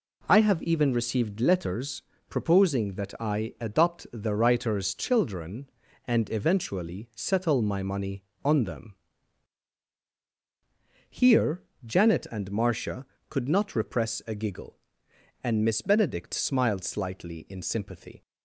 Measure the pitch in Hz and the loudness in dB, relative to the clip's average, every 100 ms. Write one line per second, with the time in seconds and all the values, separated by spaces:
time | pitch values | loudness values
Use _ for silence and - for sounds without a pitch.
0 | _ _ - 190 214 170 165 160 147 120 | _ _ 4 4 6 2 2 2 4 2
1 | - 127 110 101 131 180 - 98 139 - | 0 0 -2 0 2 2 0 -4 -6 -10
2 | _ _ _ 135 151 180 185 139 104 95 | _ _ _ -6 4 4 4 2 -2 -4
3 | 98 - 110 104 113 - 113 127 170 - | -8 -6 -2 -2 -4 -6 -4 2 2 0
4 | - 110 107 104 117 120 117 101 92 - | -12 -4 -2 2 2 2 0 -2 -4 -6
5 | - 247 139 92 82 110 143 _ _ _ | 0 0 0 -4 -6 -10 -12 _ _ _
6 | - 117 110 110 127 185 - 95 85 92 | -2 0 0 0 2 0 0 -6 -4 -8
7 | 113 - - 190 185 135 104 98 95 98 | -12 -12 -2 0 2 2 2 0 -2 -2
8 | 98 98 _ _ 143 156 92 73 104 - | -4 -6 _ _ 2 2 2 -4 -14 -20
9 | _ _ _ _ _ _ _ _ _ _ | _ _ _ _ _ _ _ _ _ _
10 | _ _ _ _ _ _ _ _ _ _ | _ _ _ _ _ _ _ _ _ _
11 | _ - 254 165 113 175 _ _ 117 175 | _ 2 4 6 4 -4 _ _ -2 2
12 | 226 151 - 110 95 101 120 117 - 85 | 4 2 -2 -6 -4 0 0 0 -6 -8
13 | - _ _ 143 127 180 208 120 - 123 | -10 _ _ -4 0 0 0 -4 -2 -2
14 | 113 - - 104 107 92 71 _ _ _ | -2 -4 -8 -4 -4 -6 -14 _ _ _
15 | _ _ _ _ 127 110 110 107 - 214 | _ _ _ _ -2 2 2 0 2 2
16 | 165 87 - - - 131 123 98 - - | 2 -2 -6 -8 -2 0 2 0 -4 -4
17 | 92 95 85 82 - 95 - 110 101 90 | -4 -6 -10 -10 -8 -8 -4 -4 -6 -12
18 | - - _ _ | -14 -18 _ _